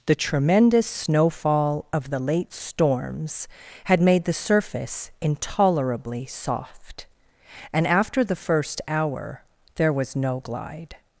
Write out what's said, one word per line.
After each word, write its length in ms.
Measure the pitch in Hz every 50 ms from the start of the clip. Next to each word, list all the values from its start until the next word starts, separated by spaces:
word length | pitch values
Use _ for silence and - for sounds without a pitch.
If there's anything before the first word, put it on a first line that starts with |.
| _
The 80 | - 156
tremendous 720 | - - - - 143 139 156 185 214 233 233 233 233 220
snowfall 960 | - - - - - 156 151 160 170 - - - 151 151 151 147 147 147 151 - _ -
of 160 | 156 127 139
the 100 | 143 131
late 340 | 131 135 156 175 180 _ -
storms 960 | - - - - - 165 143 131 123 - 127 127 143 156 156 - - - - - - - - - - -
had 160 | - 185 170
made 240 | 175 185 180 180 170
the 80 | - 165
surface 800 | - - - 208 208 202 - - - - - - - - - - _
intolerably 1040 | - 151 147 - - - - - 202 190 175 151 131 127 120 117 131 117 120 120 131
soft, 800 | - - - - - 123 - - - - - - - - - - _ _ _ _ _ _ _ _ - - - - -
and 140 | - 156 165
after 380 | 143 175 185 214 - - 269 247
the 120 | 190 180
first 460 | - - - 165 156 143 - - - -
hour 560 | - 156 156 156 151 131 - - - 139 - _ _ _ _ _ _ _
there 180 | - 160 156 143
was 220 | 135 131 - -
no 240 | 139 131 131 127 131
glide. 560 | - - 117 131 - - 160 160 165 151 - - _ _ _ _